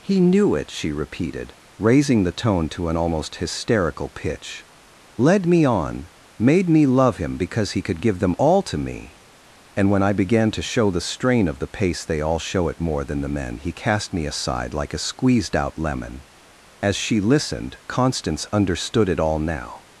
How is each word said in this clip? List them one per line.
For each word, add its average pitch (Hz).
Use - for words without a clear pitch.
He 196
knew 180
it," 69
she -
repeated, 71
raising 123
the 87
tone 90
to 87
an 82
almost 82
hysterical 82
pitch, -
"led 175
me 170
on, 76
made 170
me 156
love 127
him 67
because 95
he 95
could 82
give 104
them 92
all 175
to -
me. 62
And 101
when 98
I 101
began 110
to 92
show 107
the 87
strain 123
of 69
the 76
pace -
they 80
all 80
show 90
it 69
more 76
than 71
the 71
men 65
he 78
cast 107
me 82
aside 62
like 73
a 85
squeezed 123
out 71
lemon." 65
As 101
she -
listened, 95
Constance 123
understood 101
it 82
all 80
now. 78